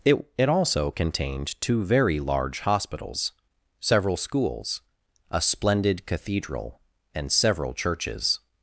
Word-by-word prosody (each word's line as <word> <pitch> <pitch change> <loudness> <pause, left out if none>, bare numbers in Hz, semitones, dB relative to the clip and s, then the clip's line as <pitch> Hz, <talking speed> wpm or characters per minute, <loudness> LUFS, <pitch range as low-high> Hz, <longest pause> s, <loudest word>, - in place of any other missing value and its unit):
It 145 0 +7 0.2
it 130 +3 +4
also 145 - +3
contained 70 -5 -3
two 115 -3 +1
very 115 - +3
large 70 -2 -2
hospitals, 100 0 -1 0.5
several 100 -3 +3
schools, - - -2 0.5
a - - 0
splendid 100 -2 +2
cathedral, 100 -1 -5 0.3
and 70 -3 -4
several 65 - +4
churches. - - 0
100 Hz, 110 wpm, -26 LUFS, 70-105 Hz, 0.5 s, It